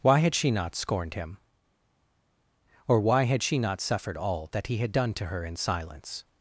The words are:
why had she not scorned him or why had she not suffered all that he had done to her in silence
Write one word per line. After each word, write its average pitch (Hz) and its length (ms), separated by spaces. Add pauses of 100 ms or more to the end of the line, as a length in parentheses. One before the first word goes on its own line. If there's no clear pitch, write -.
why 135 180
had 160 140
she - 160
not 95 260
scorned 87 380
him 87 240 (1500)
or 117 140
why 123 240
had 123 180
she 147 160
not 98 220
suffered 101 360
all 82 360
that 107 140
he 120 100
had 110 180
done 123 220
to 101 120
her 85 180
in 82 120
silence - 680 (160)